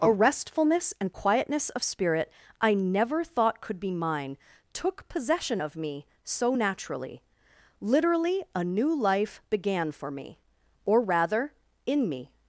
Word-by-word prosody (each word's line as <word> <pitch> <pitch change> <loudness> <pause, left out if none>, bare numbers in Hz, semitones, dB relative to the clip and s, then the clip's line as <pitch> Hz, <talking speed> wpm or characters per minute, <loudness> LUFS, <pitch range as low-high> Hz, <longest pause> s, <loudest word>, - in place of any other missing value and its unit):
A 225 - +8
restfulness 310 - +3
and 190 -3 -3
quietness 250 - +1
of 245 - -6
spirit 160 -4 +1 0.3
I 225 -1 +6
never 205 - +1
thought 230 -9 +2
could 210 -5 -8
be 195 -2 -3
mine 155 -5 -3 0.4
took 370 +2 -4
possession 310 - 0
of 150 -2 -5
me 150 -3 -7 0.2
so 245 +1 0
naturally. 200 -7 -2 0.6
Literally 335 - +3
a 175 - 0
new 230 - +1
life 205 -3 +1
began 190 -7 0
for 145 0 -9
me, 140 -1 -11 0.5
or 220 +4 +6
rather 215 - +1 0.3
in 270 -5 +2
me. 130 -2 -8
210 Hz, 140 wpm, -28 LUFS, 175-280 Hz, 0.6 s, A